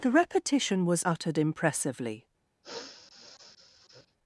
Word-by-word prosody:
The 255 Hz, -, +2 dB
repetition 280 Hz, -, +2 dB
was 175 Hz, 0 st, +1 dB
uttered 165 Hz, -2 st, -1 dB
impressively. 140 Hz, -7 st, -2 dB
170 Hz, 70 wpm, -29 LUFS, 150-235 Hz, -, The